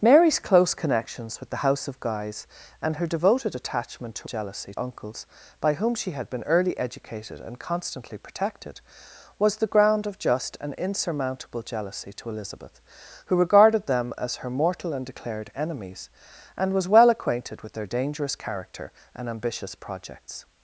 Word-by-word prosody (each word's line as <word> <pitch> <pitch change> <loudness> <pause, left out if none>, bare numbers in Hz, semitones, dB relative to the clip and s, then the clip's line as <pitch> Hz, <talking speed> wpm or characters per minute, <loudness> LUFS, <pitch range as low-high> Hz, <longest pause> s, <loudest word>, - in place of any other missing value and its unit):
Mary's 305 +6 +9
close 180 -2 +6
connections 115 -5 -3
with - - -14
the - - -4
house 135 -1 +2
of 135 -1 -8
Guise, 105 -3 -5 0.3
and 155 0 -1
her 170 +3 -1
devoted 195 +8 +2
attachment 120 -2 -6
to - - -8
jealousy 100 -3 -7
uncles, 115 -3 -8 0.3
by 150 0 +3
whom 225 +9 0
she 215 -5 -3
had 125 -5 -7
been 125 -4 -5
early 175 +4 +3
educated 110 -3 -7
and 120 +2 -11
constantly 175 0 -5
protected, - - -6 0.6
was 210 0 +3
the 220 - +1
ground 210 +1 +5
of 205 -2 -5
just 125 +1 0
and 145 -1 -5
insurmountable 145 - -3
jealousy 100 -3 -7
to 115 - -10
Elizabeth, 105 -3 -10 0.5
who 185 - +2
regarded 205 +4 +8
them 125 -3 0
as 125 -1 -3
her 125 - -7
mortal 165 +4 0
and 130 -1 -4
declared 110 -4 -8
enemies, 135 - -6 0.5
and 190 0 0
was 190 -2 +1
well 230 +4 +10
acquainted 125 - -2
with 110 - -13
their 110 -1 -5
dangerous 140 - -2
character - - -8 0.2
and 125 0 -8
ambitious 115 0 -5
projects. - - -11
140 Hz, 160 wpm, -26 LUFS, 115-185 Hz, 0.6 s, well